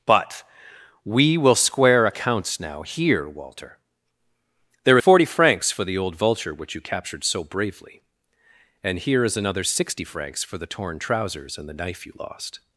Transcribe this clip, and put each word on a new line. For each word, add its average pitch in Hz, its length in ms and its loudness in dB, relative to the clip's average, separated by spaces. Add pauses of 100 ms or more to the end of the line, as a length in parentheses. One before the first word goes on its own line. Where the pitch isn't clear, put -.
But - 380 2 (640)
we 143 320 2
will 135 180 6
square 123 500 4
accounts 107 540 -4
now. 78 220 -10
Here, 98 460 -2
Walter; 69 500 -16 (1040)
there 131 140 8
forty 180 280 6
francs 151 460 2
for - 140 -6
the 92 140 -4
old 92 180 -4
vulture 107 380 0
which 76 200 -12
you 80 60 -10
captured - 440 -10
so 90 200 -4
bravely; - 580 -8 (800)
and 92 160 -4
here 127 260 0
is 110 120 0
another 98 280 -2
sixty - 400 -4
francs 73 400 -10
for - 140 -12
the 82 80 -10
torn 87 320 -8
trousers 98 600 -4
and 73 100 -14
the 76 60 -12
knife 87 320 -10
you - 120 -18
lost." - 420 -14 (160)